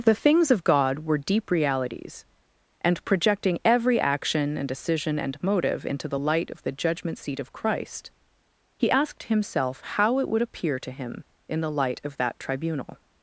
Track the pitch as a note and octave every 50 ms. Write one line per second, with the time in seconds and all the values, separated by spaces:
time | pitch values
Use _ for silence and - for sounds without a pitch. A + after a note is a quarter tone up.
0 | A#3+ A3+ G#3+ - - D4 D4+ E4+ E4+ - B3+ F#3 - - D3+ C#3+ C3+ C3 C#3 D3+
1 | D#3 D#3+ D#3 C#3+ C#3 - G3 A3 - - F3+ E3 D3+ C#3+ C3+ C3 B2+ B2+ - -
2 | - - - - - _ _ _ _ _ _ _ _ _ _ _ - F3 F3+ -
3 | _ - G3+ F3 - G#3+ G#3 - - F#3+ F3 - _ G#3+ A#3+ A#3+ A#3 B3 B3 -
4 | - C#3+ C#3 C#3+ - - - D#3 D3 D3 D3+ D3+ C#3+ B2+ C3+ - - - E3 D#3
5 | - D#3+ D3+ D3+ D3 C#3 C3+ - - F#3 G#3 F#3+ C#3 - - - C#3+ C#3 C#3 C#3
6 | - C#3 C#3 C#3 C#3+ D3 D#3 E3+ - - - - _ C#3 C#3 - - E3 E3+ -
7 | - E3+ D#3+ - - - C3+ C3 B2+ - - - - A3 F3+ - - - - -
8 | - - _ _ _ _ _ _ _ _ _ _ _ _ _ _ - - - C4+
9 | D4+ - - _ - - A3 G#3+ G#3 - - D3+ C3 B2+ C3 - - - - -
10 | G#3 A3+ B3+ C4+ C4 - - A3 A#3 - - - - D#3 C3+ B2+ - C3 C3 C#3
11 | B2+ A#2+ - - - _ _ _ _ - D#3 D#3+ D#3+ D#3 D3+ D3 C3+ B2+ B2 -
12 | - D3+ - - B2+ B2 - _ - - C3+ C3+ D#3 E3 D#3+ C#3+ - - - _
13 | _ _ _ _